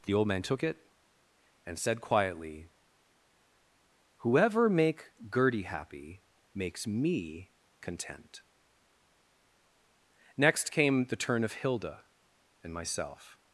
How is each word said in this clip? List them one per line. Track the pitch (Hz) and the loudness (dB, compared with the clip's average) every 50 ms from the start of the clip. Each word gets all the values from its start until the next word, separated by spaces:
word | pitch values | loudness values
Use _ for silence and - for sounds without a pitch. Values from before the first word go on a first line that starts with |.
| - | 0
The | - 98 | 2 2
old | 104 107 | 2 4
man | 104 98 92 | 2 0 -2
took | 92 - 135 123 - | 0 -2 -2 -2 -2
it | 160 160 - _ _ _ _ _ _ _ _ _ _ _ _ _ _ _ _ _ | -4 -4 -8 _ _ _ _ _ _ _ _ _ _ _ _ _ _ _ _ _
and | 87 87 | -12 -10
said | - - 120 113 117 | -4 -2 -2 -2 -2
quietly: | - - 117 107 98 95 87 80 82 80 76 78 82 - _ _ _ _ _ _ _ _ _ _ _ _ _ _ _ _ _ _ _ _ _ _ _ _ _ _ _ _ _ | -2 2 2 2 2 2 -2 -6 -10 -12 -12 -14 -18 -20 _ _ _ _ _ _ _ _ _ _ _ _ _ _ _ _ _ _ _ _ _ _ _ _ _ _ _ _ _
"Whoever | _ - - 120 147 202 233 208 233 240 220 | _ 0 4 6 6 6 6 4 4 4 4
make | 190 160 160 160 156 - - - _ _ 233 101 - | 6 6 4 4 2 -2 -12 -20 _ _ -14 -4 0
Gertie | 123 131 131 120 107 90 | 4 4 4 2 0 -6
happy | - - 76 76 _ - 71 71 78 90 - _ _ _ _ _ _ _ | -6 -8 -8 -10 _ -14 -16 -14 -16 -18 -20 _ _ _ _ _ _ _
makes | 98 95 90 - - - | -4 -4 -4 -6 -6 -6
me | 117 104 113 139 170 180 120 87 78 78 82 95 _ _ _ _ _ _ _ | -4 -2 0 0 0 -2 -2 -4 -8 -12 -14 -16 _ _ _ _ _ _ _
content." | - - 87 - - - 69 71 - _ - - _ _ _ _ _ _ _ _ _ _ _ _ _ _ _ _ _ _ _ _ _ _ _ _ _ _ _ _ _ _ _ _ _ _ _ _ _ - _ | -10 -10 -8 -8 -10 -12 -12 -16 -16 _ -20 -20 _ _ _ _ _ _ _ _ _ _ _ _ _ _ _ _ _ _ _ _ _ _ _ _ _ _ _ _ _ _ _ _ _ _ _ _ _ -12 _
Next | - 139 156 160 - - - | 4 4 6 6 4 -6 -2
came | - 156 147 139 135 131 127 | 0 2 4 4 4 2 2
the | - - | 0 -4
turn | - - - 123 117 113 | -4 -2 0 0 0 0
of | 107 - | -2 -4
Hilda | - - 135 127 110 92 78 73 - - _ _ _ _ _ _ _ _ _ _ _ - | -4 -2 -2 -2 -2 -4 -8 -10 -12 -20 _ _ _ _ _ _ _ _ _ _ _ -14
and | 85 82 | -10 -10
myself. | 85 82 - - - 78 71 71 - - - - _ _ _ | -8 -8 -6 -6 -6 -6 -8 -10 -16 -20 -20 -20 _ _ _